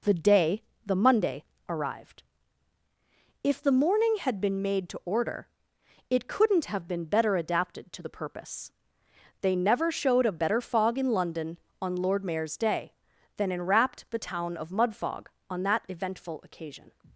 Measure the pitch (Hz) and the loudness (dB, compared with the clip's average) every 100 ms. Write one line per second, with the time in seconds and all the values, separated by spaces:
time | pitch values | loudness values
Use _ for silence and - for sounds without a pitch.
0 | - 180 202 202 160 202 _ _ - 185 | 2 2 6 6 6 0 _ _ -2 4
1 | 233 240 170 127 _ _ - 160 143 113 | 4 4 0 -6 _ _ -8 -4 -4 -6
2 | - - _ _ _ _ _ _ _ _ | -16 -20 _ _ _ _ _ _ _ _
3 | _ _ _ _ 285 277 285 262 302 427 | _ _ _ _ -2 0 2 4 4 4
4 | 453 427 277 202 196 196 196 196 180 - | 2 2 -2 -2 -2 0 0 -2 -2 -10
5 | - 214 202 - - _ _ _ _ _ | -4 -2 -2 -6 -14 _ _ _ _ _
6 | _ 254 - - 427 370 - 202 170 175 | _ -2 -2 2 4 4 2 -6 -4 -6
7 | 165 208 226 190 160 170 185 - - - | 0 2 4 0 0 0 0 -8 -14 -12
8 | 156 - 156 - - - - _ _ _ | -14 -8 -8 -8 -14 -14 -16 _ _ _
9 | _ _ - _ 190 185 180 240 330 - | _ _ -20 _ 0 2 2 2 2 0
10 | 269 247 247 165 160 220 - 233 214 240 | 2 2 2 0 0 0 0 0 2 0
11 | 262 208 175 160 160 165 _ _ 185 180 | 0 0 0 -2 -6 -8 _ _ -4 -2
12 | 185 196 190 160 160 - 220 160 117 _ | 0 0 -2 -4 -4 -2 -2 -2 -6 _
13 | _ _ _ - 190 180 175 208 254 - | _ _ _ -4 -2 -2 2 2 2 -4
14 | - 226 - 180 175 175 165 190 233 208 | -10 -8 -6 -6 -6 -6 -6 0 0 0
15 | 156 - 101 _ _ 180 190 208 - 170 | -6 -6 -14 _ _ -4 -2 -2 -4 -8
16 | 185 190 - 160 - - 156 - 127 _ | -6 -8 -10 -12 -12 -14 -14 -14 -20 _
17 | - | -20